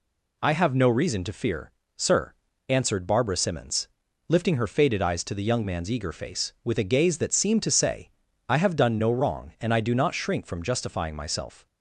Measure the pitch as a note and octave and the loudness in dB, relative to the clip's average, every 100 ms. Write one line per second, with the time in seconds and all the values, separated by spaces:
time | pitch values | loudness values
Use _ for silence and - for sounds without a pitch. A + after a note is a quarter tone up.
0 | _ _ _ _ B2+ D#3 F3 C3 B2+ A#2 | _ _ _ _ -2 2 2 4 4 4
1 | F3 G#2 F#2 - A#2+ D#2+ - _ _ - | 0 0 -4 -4 -4 -4 -8 _ _ -6
2 | - C#3 C2 _ _ _ - C3 B2 G2+ | 2 2 0 _ _ _ -2 0 0 -4
3 | F2+ G#2+ A2+ F2 - D#2+ B1+ - - _ | 2 2 2 0 -2 -4 -6 -6 -6 _
4 | _ _ - E3+ F#3 C#3 A2 - D3 G#2 | _ _ 0 2 2 0 0 2 2 4
5 | F2 F2 - G2+ G2+ A#2 G2 F2 E2+ A#2+ | 0 -2 -4 -4 0 0 0 -4 -4 -4
6 | F#2 - - F#2 - _ A#2 A#2 G2 B2+ | -6 -8 -10 -6 -8 _ -4 -2 0 2
7 | F3 D#3+ A2+ - F#3+ A3 D#3+ - - A1 | 2 0 -2 0 2 0 2 2 0 -2
8 | - _ _ _ - C3+ G3 D#3 A#2+ A2 | -12 _ _ _ -2 2 2 4 2 4
9 | A2 A#2+ C3+ C2+ C#2 - A2+ A2+ A2+ A#2+ | 2 2 0 -2 -10 -6 0 0 2 0
10 | E3 - - D#3+ - F2 F2 B2 G2 - | 0 -2 -4 -4 -4 -6 -2 -4 -4 -4
11 | D#2+ D2+ D#2 - A#1+ - _ _ | -6 -6 -6 -6 -8 -16 _ _